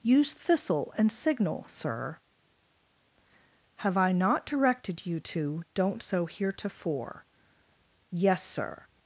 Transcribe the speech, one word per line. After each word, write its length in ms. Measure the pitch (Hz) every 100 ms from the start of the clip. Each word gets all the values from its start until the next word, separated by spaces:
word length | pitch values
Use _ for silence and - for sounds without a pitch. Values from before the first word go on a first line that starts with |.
'Use 300 | 226 262 285
thistle 600 | - - 339 - 156 - -
and 140 | 220
signal, 540 | - 320 269 180 - -
sir.' 500 | - 147 117 123 160 _ _ _ _ _ _ _ _ _ _ _ _ _ _ _ -
'Have 200 | 202 185
I 140 | 185
not 340 | 180 185 269
directed 600 | - 285 262 254 - 170
you 140 | 175 165
to 440 | - 170 147 156 165
don't 300 | - 190 226
so 220 | - 180
heretofore?' 1000 | 170 - 196 196 202 - 170 139 113 - _ _ _ _ _ _ _ _ _
'Yes, 340 | 175 190 185
sir.' 420 | - - - - - _